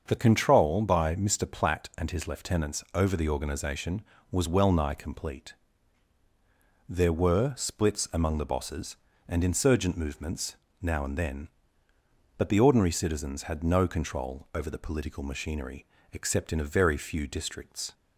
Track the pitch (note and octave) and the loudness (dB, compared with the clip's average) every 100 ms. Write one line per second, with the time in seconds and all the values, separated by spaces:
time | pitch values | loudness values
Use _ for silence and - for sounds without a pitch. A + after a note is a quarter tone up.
0 | - A#2+ A2+ G#2+ - C3 D#2 F2+ G#2+ F2 | -2 4 6 6 8 6 6 2 2 2
1 | D#2+ F2+ G2+ - F2 - F2+ D#2 - - | 2 0 -2 -2 -4 -2 -2 -2 -8 -8
2 | D#2+ E2 D#2+ D2 - F2+ D2+ - - F2 | -6 -4 -6 -10 -2 -2 -2 -8 -6 0
3 | F#2+ F2+ D#2 D2 D2 C#2+ D2 C#2+ E2+ G2 | 0 0 -2 -2 -4 -4 -6 -6 -6 -6
4 | - _ _ F#2 D#2+ F2+ G2 F2 D2 D2 | -8 _ _ -2 0 2 4 4 0 -4
5 | - C#2+ D#2+ C2+ - - _ _ _ _ | -10 -8 -10 -10 -16 -20 _ _ _ _
6 | _ _ _ _ _ _ _ _ - F2+ | _ _ _ _ _ _ _ _ -10 2
7 | F2 E2 F2+ F2+ C3+ B2+ - - G#2+ - | 2 4 4 4 2 -2 -8 0 0 0
8 | - E2 D#2+ D#2 C#2+ C2 - E2 - - | -4 0 0 0 -2 -4 -6 -10 -12 -16
9 | _ _ - E2+ F2+ F2 C3+ A#2+ F#2 E2 | _ _ -4 0 0 2 4 4 2 -2
10 | D2+ - D2+ - - - _ _ F2 D#2 | -6 -6 -10 -8 -10 -12 _ _ -4 -2
11 | C2+ D2 D#2+ C2+ D#2 _ _ _ _ _ | -4 -4 -4 -6 -12 _ _ _ _ _
12 | _ _ _ - G#2 G3 C#3 B2 F2+ - | _ _ _ -6 0 6 6 6 4 0
13 | E2+ D2+ D2+ C#2 - D#2+ E2 F2+ F2+ E2 | -4 -4 -6 -8 -8 -2 2 4 4 0
14 | D#2 C#2 C2 C#2 - E2 D2 - - D#2 | -4 -6 -6 -10 -8 -8 -6 -8 -6 -6
15 | D2+ - C#2 C2+ - D2+ B1+ C#2 _ _ | -6 -8 -8 -6 -6 -6 -6 -12 _ _
16 | _ - - G2+ - D#2+ D2 F#2+ F2+ D2 | _ -10 -2 -2 -2 -4 0 4 4 2
17 | - D#2+ C#2+ - - - - - - _ | -4 -6 -4 -6 -8 -12 -14 -12 -12 _
18 | _ | _